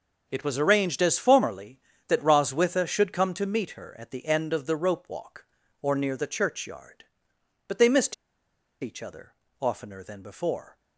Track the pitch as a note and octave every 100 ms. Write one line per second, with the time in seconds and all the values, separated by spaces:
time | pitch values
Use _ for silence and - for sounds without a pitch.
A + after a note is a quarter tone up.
0 | _ _ _ C3+ D3 B2+ D#3 G#3 F#3 C3+
1 | F3 - - C4+ C#3+ F#2+ G#2 C3+ _ _
2 | _ D#3+ C#3+ D3 C3+ C3+ F3 F#3 E3+ -
3 | G#3 - F#3 F3+ G3 A3 F#3 - F3+ -
4 | A#2 C3 - D#3 D#3+ D#3 C3+ D#3 F3+ E3+
5 | - - - - _ _ _ _ C#3+ C#3
6 | C#3 C3 C#3+ - G3 - - D2 C2 _
7 | - _ _ _ _ _ _ F#3+ A#3+ F#3+
8 | - - _ _ _ _ _ _ A#2+ -
9 | G#2+ D#2+ - _ _ _ B2+ G#2+ G#2 F#2+
10 | F#2 G2+ G2 - E3+ G#2+ - _ _